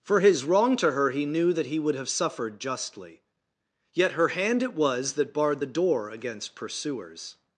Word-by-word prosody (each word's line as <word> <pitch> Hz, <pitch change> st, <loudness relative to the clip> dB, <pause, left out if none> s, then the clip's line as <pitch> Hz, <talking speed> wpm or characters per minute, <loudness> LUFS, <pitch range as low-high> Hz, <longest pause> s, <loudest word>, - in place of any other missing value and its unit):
For 205 Hz, +1 st, +3 dB
his 190 Hz, -9 st, +6 dB
wrong 205 Hz, -, +5 dB
to -, -, +3 dB
her 140 Hz, 0 st, +2 dB
he 145 Hz, +2 st, -2 dB
knew 165 Hz, +4 st, +2 dB
that 160 Hz, -5 st, -2 dB
he 155 Hz, +4 st, -2 dB
would 150 Hz, -1 st, 0 dB
have 135 Hz, -1 st, -7 dB
suffered 115 Hz, -, -2 dB
justly; 110 Hz, -9 st, -7 dB, 0.7 s
yet 185 Hz, 0 st, +3 dB
her 165 Hz, +1 st, +3 dB
hand 220 Hz, +8 st, +1 dB
it 255 Hz, -1 st, -3 dB
was 135 Hz, -3 st, 0 dB
that 145 Hz, +1 st, -1 dB
barred 150 Hz, -1 st, 0 dB
the 145 Hz, -, -3 dB
door 160 Hz, -, 0 dB
against 110 Hz, -1 st, -9 dB
pursuers. 85 Hz, -, -8 dB
150 Hz, 190 wpm, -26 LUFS, 130-175 Hz, 0.7 s, his